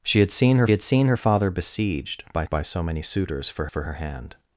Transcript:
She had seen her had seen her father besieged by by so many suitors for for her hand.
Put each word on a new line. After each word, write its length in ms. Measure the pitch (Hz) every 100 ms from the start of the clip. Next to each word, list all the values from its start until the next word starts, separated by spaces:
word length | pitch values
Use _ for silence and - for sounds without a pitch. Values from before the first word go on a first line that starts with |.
She 160 | - 107
had 120 | 101
seen 260 | - 127 131
her 100 | 117
had 120 | 104
seen 240 | - 131 135
her 100 |
father 340 | 120 110 104 98
besieged 720 | 92 - - 104 76 - - -
by 120 | 80 80
by 120 | 78
so 200 | 76 90
many 200 | 85 78
suitors 460 | 78 98 92 71 -
for 180 | -
for 180 | 76 78
her 120 | 78
hand. 420 | 76 78 65 60 - _